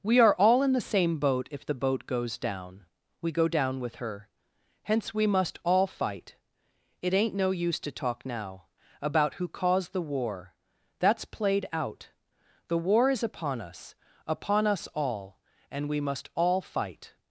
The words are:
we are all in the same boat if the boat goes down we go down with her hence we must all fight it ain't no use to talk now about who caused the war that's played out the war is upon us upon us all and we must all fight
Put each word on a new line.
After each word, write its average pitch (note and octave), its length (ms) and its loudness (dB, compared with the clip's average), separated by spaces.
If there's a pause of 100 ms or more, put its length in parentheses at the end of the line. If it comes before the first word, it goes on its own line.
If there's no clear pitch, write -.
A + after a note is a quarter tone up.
we A#3 160 4
are A3+ 140 8
all A#3 300 4
in C4+ 80 2
the B3+ 100 2
same E3+ 380 2
boat C3+ 320 2
if C#3+ 120 -8
the D3 120 -2
boat C3+ 320 -2
goes A#2+ 320 -2
down F#2+ 460 -6 (360)
we E3 100 -2
go E3 160 2
down C3+ 320 0
with B2 160 -6
her G#2 340 -8 (540)
hence A3 300 -2
we G#3+ 140 2
must F#3+ 360 0
all F#3 220 4
fight - 520 -6 (680)
it F3+ 100 0
ain't G3+ 220 0
no F#3+ 160 2
use E3+ 300 -2
to D3 100 -6
talk B2 340 -4
now G#2 400 -6 (340)
about D3 360 0
who F3+ 120 -4
caused F3+ 460 -2
the F#3 80 0
war A#2+ 540 -4 (420)
that's G#3 260 2
played G3+ 480 -2
out D3 380 -6 (580)
the E3+ 120 0
war A3 320 4
is B3+ 100 0
upon C#3+ 400 -4
us - 320 -14 (340)
upon G3+ 380 0
us G#3 300 0
all A2 420 -4 (320)
and C#3+ 180 -4
we D3 140 -2
must C#3 320 -4
all F3+ 280 2
fight - 520 -6 (180)